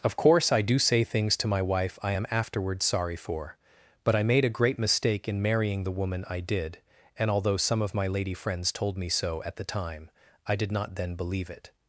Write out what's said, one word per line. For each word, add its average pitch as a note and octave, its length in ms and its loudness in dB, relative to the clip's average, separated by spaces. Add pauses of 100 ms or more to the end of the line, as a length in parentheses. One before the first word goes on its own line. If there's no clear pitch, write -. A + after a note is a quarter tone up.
"Of A2+ 120 0
course D#3+ 360 6
I A#2 100 4
do A#2 180 2
say A#2 240 4
things G#2+ 340 0
to - 100 -2
my G2+ 140 2
wife F#2 400 0
I G2+ 120 0
am G2 200 0
afterward F#2+ 500 -2
sorry F2 360 -2
for, D#2 400 -8 (460)
but A2 120 4
I G#2+ 80 4
made B2+ 220 4
a A#2 40 2
great A#2+ 300 2
mistake G#2+ 480 0
in G2+ 140 -2
marrying G#2 420 0
the F#2+ 80 -2
woman F#2 380 -2
I F2+ 100 -4
did, F2 400 -4 (380)
and A2 120 0
although G2+ 280 2
some A2 240 0
of G#2 120 -2
my G2 140 0
lady F#2+ 260 -2
friends F2+ 380 -4
told G2 260 -2
me F2 120 -4
so E2 340 -2
at - 140 -8
the F2+ 80 -6
time, D#2+ 440 -6 (380)
I G#2 80 2
did G#2 160 -2
not G2+ 240 -4
then F2+ 200 -4
believe F2+ 340 -4
it. - 220 -16 (160)